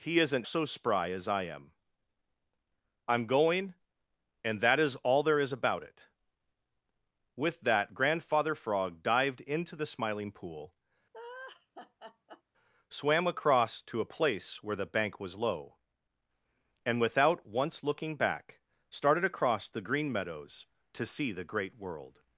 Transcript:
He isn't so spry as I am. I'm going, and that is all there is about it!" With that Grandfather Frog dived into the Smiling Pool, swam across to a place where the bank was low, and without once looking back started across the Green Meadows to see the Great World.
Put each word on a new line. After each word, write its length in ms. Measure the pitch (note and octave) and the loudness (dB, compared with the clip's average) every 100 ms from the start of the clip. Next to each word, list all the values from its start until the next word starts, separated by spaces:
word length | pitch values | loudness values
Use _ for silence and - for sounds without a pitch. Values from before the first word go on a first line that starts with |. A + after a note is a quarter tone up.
He 160 | D3+ E3 | 2 4
isn't 300 | D3+ C3 G#2 | 4 2 0
so 180 | E3 | -2
spry 460 | D3 - A#2+ G2 F2 | -2 -2 0 2 2
as 160 | F#2 F#2 | -4 -2
I 160 | G2+ | -2
am. 300 | F2 D2 C#2+ _ _ _ _ _ _ _ _ _ _ _ _ _ - | -4 -10 -16 _ _ _ _ _ _ _ _ _ _ _ _ _ -2
I'm 180 | A#2+ A2+ | 0 2
going, 460 | C3+ E3 F3+ G3 - _ _ _ _ _ _ | 4 4 2 -4 -14 _ _ _ _ _ _
and 160 | A2+ G#2+ | -4 2
that 180 | A#2 C3+ | 4 4
is 180 | D3+ B2 | 2 0
all 260 | B2+ C3+ | 2 2
there 160 | D3+ D3 | 4 2
is 120 | C#3 | 0
about 320 | B2+ B2 F2+ | -2 -2 -2
it!" 260 | D2+ - - _ _ _ _ _ _ _ _ _ _ _ _ | -8 -20 -20 _ _ _ _ _ _ _ _ _ _ _ _
With 260 | - D#3 - | -4 -4 0
that 340 | A#2 A2 G2+ | 2 4 2
Grandfather 600 | G2 C3+ D#3+ - D3+ D3+ | 0 2 2 2 0 2
Frog 460 | D3+ - G2+ F#2 E2 | -4 0 0 0 -2
dived 400 | A2+ A#2+ C#3 B2+ | 2 2 2 -4
into 340 | B2 D3+ F3 | -6 -6 -6
the 120 | D#3 D3+ | -8 -8
Smiling 440 | - A2 G#2 G#2 | -4 -4 -4 -6
Pool, 440 | - F2+ D#2 D2+ _ _ _ _ A4 A#4+ B4+ C5 - _ - - _ A3 _ _ - _ _ _ _ _ | -10 -12 -12 -14 _ _ _ _ -18 -16 -14 -16 -18 _ -20 -20 _ -20 _ _ -20 _ _ _ _ _
swam 380 | - C#3+ D#3 F3+ | -4 2 4 2
across 540 | E3+ D3+ B2+ A#2 - | 2 4 4 4 -2
to 180 | - A#2 | -6 -4
a 140 | G2+ | -4
place 500 | - D#3 G2 - - | 0 0 0 -6 -10
where 140 | G#2+ G2+ | -6 -4
the 100 | F#2+ | -2
bank 320 | A2+ G#2+ - | -2 -2 -4
was 160 | F#2+ | -10
low, 400 | F2+ A#2 E2+ C#2+ _ _ _ _ _ _ _ _ _ _ _ | -2 -2 -2 -8 _ _ _ _ _ _ _ _ _ _ _
and 160 | B2+ A#2+ | -2 2
without 440 | A2+ C#3+ D3 F3 | 2 4 4 2
once 380 | - A2 D3 - | -4 -4 -2 -2
looking 320 | C#3+ D3 D#3 | -4 -4 -6
back 460 | D3 A2 D#2 - _ _ _ _ | 0 0 0 -10 _ _ _ _
started 360 | - C#3+ D#3+ | 0 2 4
across 420 | F3+ - C3+ G#2+ - | 0 0 0 0 -4
the 140 | A#2+ | -8
Green 320 | G2 C#3+ D3+ | -4 -4 -2
Meadows 540 | G#2+ F2 D#2 C#2+ - - _ _ | -4 -4 -8 -12 -18 -20 _ _
to 120 | - | -8
see 280 | A#2 - C#3 | -6 -4 -4
the 100 | G2 | -6
Great 340 | - G#2+ F#2+ G#2 | -6 -6 -6 -10
World. 440 | F#2+ D#2+ C2 _ _ | -10 -10 -12 _ _